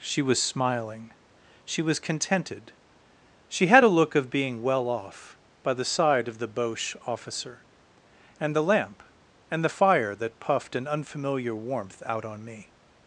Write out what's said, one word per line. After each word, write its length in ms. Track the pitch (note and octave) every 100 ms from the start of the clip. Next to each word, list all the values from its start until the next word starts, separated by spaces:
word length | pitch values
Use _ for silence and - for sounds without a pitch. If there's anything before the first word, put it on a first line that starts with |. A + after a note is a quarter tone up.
"She 200 | - -
was 180 | C3+ A#2+
smiling. 720 | - C#3 B2+ A#2+ A2 A2 A2+ - _ _ _ _
She 200 | - -
was 160 | D#3+ D3+
contented. 720 | - D#3 - F#3+ - G2 - _ _ _ _ _ _ _ _
She 200 | - F#3
had 180 | B3+
a 60 | A#3
look 260 | E3 D#3
of 160 | D3 B2+
being 320 | C#3 C3+ A#2
well 240 | B2 C3 B2
off, 500 | A#2+ G2 - - - _ _
by 80 | C#3
the 120 | B2+
side 440 | B2+ - D#3+ C3+ A#2
of 100 | A2
the 80 | A#2
Boche 480 | A2 A#2 A2+ - -
officer, 600 | - A#2 - - B2+ A#2+ _ _ _ _ _ _ - _
and 160 | D3+
the 80 | D3+
lamp, 400 | D#3+ G#3 G2+ G2+ - _ _ _ _
and 140 | D#3+
the 120 | D#3+ -
fire 380 | F#3+ E3+ G#2+
that 240 | G2+ A2+ _
puffed 380 | - C3+ - B2+
an 100 | C3+
unfamiliar 680 | D3+ C#3+ D3 C#3 C3+ A#2+
warmth 480 | A2 A2+ C3 F#2+ - -
out 180 | A2+
on 200 | A2 G#2+
me. 260 | A2+ G#2+ F#2+ _ _ _